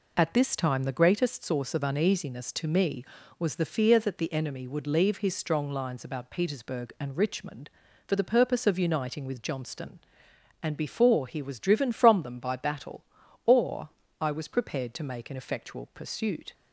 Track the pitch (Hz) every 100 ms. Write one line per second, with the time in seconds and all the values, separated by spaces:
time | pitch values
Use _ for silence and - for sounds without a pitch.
0 | _ - 160 240 262 - 160 135 135 123
1 | 170 208 247 - - 151 135 151 139 139
2 | 170 190 143 123 - - 156 170 175 135
3 | - - - _ 165 - 160 - 220 233
4 | 214 - 165 156 156 135 127 147 143 156
5 | 196 202 196 - - 156 143 139 131 123
6 | 127 127 123 - 175 139 - 131 120 -
7 | 139 139 147 - - 117 147 _ _ _
8 | - 190 185 233 247 247 - 180 170 156
9 | 127 - 135 127 - 135 123 - - 175
10 | _ _ _ _ _ _ 160 147 151 -
11 | 240 190 127 156 135 123 - 214 262 -
12 | 233 208 131 123 127 131 147 147 135 -
13 | _ _ _ _ - 254 160 - 147 _
14 | _ _ 156 147 156 - - 139 123 -
15 | 147 123 - 131 - 123 - 120 120 -
16 | 165 - 220 175 - _ _